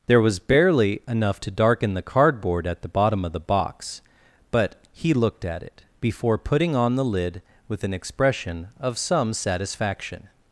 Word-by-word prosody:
There 120 -1 +8
was 110 -4 +2
barely 130 - +4
enough 110 -5 -1
to 110 - -7
darken 110 +1 +2
the 90 -1 -5
cardboard 100 - +2
at 85 0 -5
the - - -10
bottom 100 +1 +1
of 85 - -7
the 90 - -5
box, 95 +4 -3 0.5
but - - +1 0.2
he 165 -1 +1
looked 115 -7 0
at 85 0 -6
it, - - -19 0.2
before 115 -1 0
putting 150 +4 +1
on 120 +1 +2
the 135 - +1
lid, 95 -5 -3 0.3
with 105 -3 -7
an 95 -1 -3
expression 95 -6 -2
of 125 -3 -4
some 145 - +1
satisfaction. 100 0 -4
110 Hz, 170 wpm, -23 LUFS, 95-120 Hz, 0.5 s, There